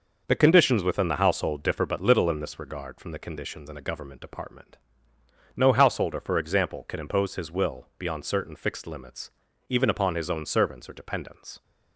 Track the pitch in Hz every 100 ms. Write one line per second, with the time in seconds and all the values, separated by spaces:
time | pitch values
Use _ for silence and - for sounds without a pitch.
0 | _ _ - 123 151 175 - 113 90 -
1 | 87 76 95 - 82 76 85 - 82 78
2 | 98 123 85 78 76 - 71 73 69 -
3 | 87 78 - 76 71 - 73 73 67 78
4 | 71 67 - - - - - - _ _
5 | _ _ _ _ _ - 131 113 135 -
6 | 90 80 - 87 78 98 90 71 - 82
7 | 73 98 98 - 82 87 90 62 - _
8 | 87 78 - 98 87 76 104 - - 76
9 | 64 - - _ _ _ _ 123 120 98
10 | 95 82 78 82 76 113 90 62 - -
11 | - 95 73 - - - _ _ _